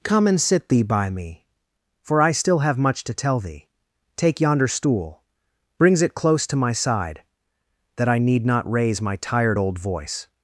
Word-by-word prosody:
"Come 210 0 +3
and 190 -4 +3
sit 185 +3 +1
thee 125 -3 +4
by 105 -2 -1
me, 90 -3 -11 0.6
for 155 0 +1
I 155 +2 +5
still 170 +4 +1
have 145 -2 0
much 135 -1 0
to 120 - -6
tell 130 +3 -1
thee. 80 -7 -13 0.5
Take 165 -3 0
yonder 150 -4 +3
stool, 110 - -2 0.6
brings 175 +1 +5
it 170 - 0
close 155 -2 +1
to 145 - -4
my 125 -3 0
side 105 -9 -3 0.7
that 120 0 -1
I 120 - +3
need 120 0 +1
not 120 -3 0
raise 115 -2 -1
my 100 -2 -3
tired 115 +1 -1
old 95 -2 -2
voice." 90 -5 -7
120 Hz, 185 wpm, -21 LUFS, 100-150 Hz, 0.7 s, I